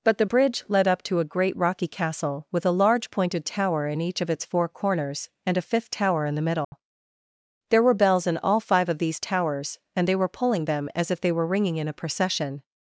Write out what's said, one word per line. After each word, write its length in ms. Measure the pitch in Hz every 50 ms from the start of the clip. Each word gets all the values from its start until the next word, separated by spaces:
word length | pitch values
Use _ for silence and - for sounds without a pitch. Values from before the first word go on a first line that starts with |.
| _
But 140 | 226 208
the 80 | -
bridge 400 | 220 196 - 247 269 277 240 - - -
led 180 | 202 196 190
up 160 | 190 185 - _
to 140 | - 185 170
a 60 | 160
great 320 | 151 - 175 185 190 -
rocky 320 | - 175 175 185 - 180 160
castle, 580 | - - 175 160 160 - - 147 139 147 151 _
with 160 | - 170 -
a 120 | 180 175 185
large 300 | 196 214 233 240 - -
pointed 380 | - 208 185 175 - 170 147
tower 400 | - - 208 196 190 165 151 147
in 140 | 147 151 156
each 200 | 165 175 180 -
of 80 | 175 165
its 160 | 165 - -
four 240 | _ - 175 170 165
corners, 600 | _ - - 196 190 165 143 139 143 - - _ _ _ _
and 100 | 185 180
a 60 | 180
fifth 280 | - _ - 233 - _
tower 360 | - - 208 190 175 156 151
in 80 | 147 147
the 80 | 151
middle. 360 | 156 160 165 165 143 _ - _ _ _ _ _ _ _ _ _ _ _ _ _ _ _ _ _ _ _
There 120 | 233 226
were 120 | 233 254 233
bells 320 | 196 208 190 190 180 170
in 100 | 180 165 -
all 220 | - 190 202 226
five 280 | - - 196 180 180 170
of 100 | 160 151
these 200 | 170 160 160 -
towers, 600 | - - 196 185 175 156 143 139 143 - - _ _ _ _
and 120 | 185 175
they 80 | 175 190
were 140 | 190 185 180
pulling 380 | - - 247 247 233 170 156
them 220 | 160 151 147 143 143 -
as 160 | 170 175 -
if 100 | 180 -
they 120 | - 175
were 140 | 165 165 165
ringing 300 | 165 185 202 208 185 165
in 120 | 160 151 151
a 40 |
procession. 680 | 147 - - 156 - - 185 185 - - 156 139 139 143 _ _ _ _